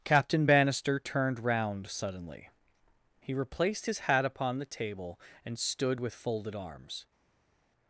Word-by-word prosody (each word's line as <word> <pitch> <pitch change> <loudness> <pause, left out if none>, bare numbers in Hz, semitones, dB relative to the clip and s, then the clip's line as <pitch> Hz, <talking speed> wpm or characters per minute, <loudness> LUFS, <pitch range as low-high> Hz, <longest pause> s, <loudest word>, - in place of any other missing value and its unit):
Captain 150 +1 +4
Bannister 140 -1 +5
turned 130 -3 -1
round 110 -4 -1
suddenly. 90 -8 -8 0.7
He 135 - -6
replaced 170 +9 -2
his 225 -3 -3
hat 130 +1 +4
upon 130 -1 -2
the 145 - -5
table 100 -9 -8 0.3
and 115 0 -8
stood 130 0 0
with 120 -3 -5
folded 110 -3 -5
arms. 80 -10 -10
125 Hz, 130 wpm, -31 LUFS, 105-140 Hz, 0.7 s, Bannister